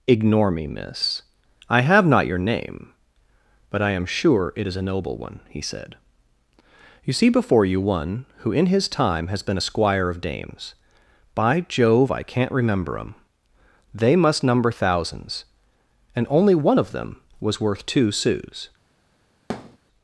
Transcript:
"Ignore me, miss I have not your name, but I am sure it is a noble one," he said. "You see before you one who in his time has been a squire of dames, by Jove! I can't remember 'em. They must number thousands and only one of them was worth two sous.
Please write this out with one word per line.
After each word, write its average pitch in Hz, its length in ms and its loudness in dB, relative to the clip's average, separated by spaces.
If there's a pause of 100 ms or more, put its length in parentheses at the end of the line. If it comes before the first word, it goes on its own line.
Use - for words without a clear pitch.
"Ignore 107 420 2
me, 80 160 -4
miss 52 560 -8 (480)
I 120 120 2
have 185 260 4
not 110 180 4
your 87 140 -4
name, 50 560 -6 (720)
but 101 140 -4
I 101 80 0
am 90 160 -4
sure 107 480 0
it 107 120 -6
is 92 120 -6
a 95 40 -6
noble 92 360 -4
one," - 320 -14
he 73 100 -12
said. - 380 -12 (1040)
"You 143 80 -4
see 226 160 2
before 147 380 4
you 95 160 0
one 98 420 -2 (140)
who 113 140 -4
in 156 160 2
his 190 200 0
time 87 400 -2
has 98 140 -6
been 98 160 -2
a 87 100 -4
squire 98 420 0
of 85 120 -6
dames, 58 560 -10 (580)
by 120 280 2
Jove! 120 500 4
I 60 100 -4
can't - 300 -4
remember 98 440 0
'em. 57 200 -12 (760)
They 110 220 2
must 156 300 2
number 120 260 2
thousands - 760 -4 (680)
and 120 160 -2
only 185 240 4
one 175 240 2
of 127 140 -2
them 58 320 -10 (180)
was 107 180 -2
worth 104 280 -2
two 117 240 0
sous. - 580 -4 (1300)